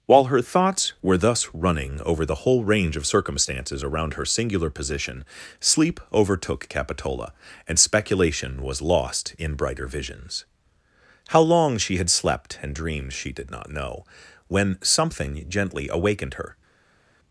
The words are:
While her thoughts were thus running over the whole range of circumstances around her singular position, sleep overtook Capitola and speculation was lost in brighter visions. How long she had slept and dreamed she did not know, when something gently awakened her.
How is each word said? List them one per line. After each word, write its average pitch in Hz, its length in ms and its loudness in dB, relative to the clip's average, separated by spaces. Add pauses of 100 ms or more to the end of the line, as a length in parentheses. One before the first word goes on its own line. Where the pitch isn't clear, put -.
While 131 180 8
her 127 160 2
thoughts 185 600 0
were 92 160 4
thus 113 360 2
running 76 480 -2
over 80 240 0
the 76 160 -4
whole 123 220 4
range 95 320 2
of 73 100 -6
circumstances 69 760 -2
around 76 300 -2
her 71 120 -6
singular 98 440 0
position, 71 540 -6 (360)
sleep 160 400 2 (120)
overtook 95 560 2
Capitola 67 680 -6 (340)
and - 100 0
speculation 82 840 2
was 67 200 -6
lost 73 560 0
in 78 180 -4
brighter 67 320 -4
visions. - 580 -10 (840)
How 160 140 6
long 160 360 4
she 92 200 0
had 90 120 0
slept - 520 0
and 71 120 -6
dreamed 73 400 -6
she - 180 -8
did - 200 -12
not 55 180 -12
know, 67 360 -8 (420)
when 98 340 2
something 76 680 0
gently 90 420 -2
awakened 92 460 0
her. - 200 -10 (760)